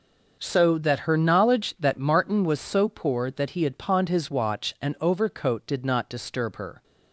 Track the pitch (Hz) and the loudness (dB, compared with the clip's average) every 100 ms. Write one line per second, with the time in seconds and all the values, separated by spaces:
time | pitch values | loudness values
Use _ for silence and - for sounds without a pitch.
0 | _ _ _ _ - 185 170 160 151 139 | _ _ _ _ -2 2 4 4 0 0
1 | - 160 165 175 226 247 - - 151 - | 2 2 4 4 4 2 -2 -2 -2 0
2 | 139 160 - 208 175 151 - 196 214 - | 2 2 2 0 0 -2 0 0 0 0
3 | 151 123 127 135 143 175 151 - - 185 | -2 -2 -4 -4 -4 -2 -2 -2 -2 0
4 | 180 175 147 139 110 104 - - 143 147 | 2 0 0 -2 0 -2 -6 -6 -6 -2
5 | 165 180 214 - 139 113 - 139 135 123 | -2 0 -2 -2 -2 -2 -4 -4 -2 -2
6 | - 120 - - 113 - 92 - _ _ | -2 -10 -8 -6 -6 -6 -12 -12 _ _
7 | _ | _